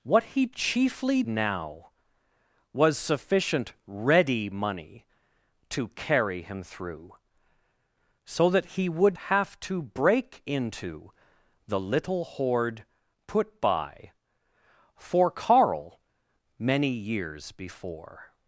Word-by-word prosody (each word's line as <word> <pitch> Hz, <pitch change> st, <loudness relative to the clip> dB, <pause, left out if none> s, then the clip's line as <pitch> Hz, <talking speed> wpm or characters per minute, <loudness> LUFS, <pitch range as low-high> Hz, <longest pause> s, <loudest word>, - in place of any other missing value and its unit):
What 215 Hz, -, +5 dB
he 260 Hz, +3 st, 0 dB
chiefly 260 Hz, +2 st, +1 dB
now 100 Hz, -8 st, -3 dB, 0.8 s
was 155 Hz, +4 st, +4 dB
sufficient 155 Hz, -, 0 dB
ready 115 Hz, -, +3 dB
money 100 Hz, -5 st, -7 dB, 0.6 s
to -, -, -3 dB
carry 90 Hz, -2 st, 0 dB
him 95 Hz, +1 st, -10 dB
through, 85 Hz, -2 st, -12 dB, 1.1 s
so 170 Hz, +2 st, +3 dB
that 190 Hz, -2 st, +3 dB
he 190 Hz, -1 st, -3 dB
would 180 Hz, +3 st, +3 dB
have 195 Hz, 0 st, 0 dB
to 185 Hz, -2 st, -4 dB
break 220 Hz, -, +1 dB
into 110 Hz, -, -6 dB, 0.6 s
the 100 Hz, -2 st, -1 dB
little 170 Hz, -, -2 dB
hoard 120 Hz, -6 st, -2 dB, 0.4 s
put 215 Hz, 0 st, -2 dB
by 350 Hz, +3 st, -2 dB, 0.8 s
for 180 Hz, -1 st, +2 dB
Karl 225 Hz, -, +3 dB, 0.6 s
many 135 Hz, +5 st, +2 dB
years 100 Hz, -, -6 dB
before. 90 Hz, -3 st, -14 dB
135 Hz, 95 wpm, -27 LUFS, -, 1.1 s, What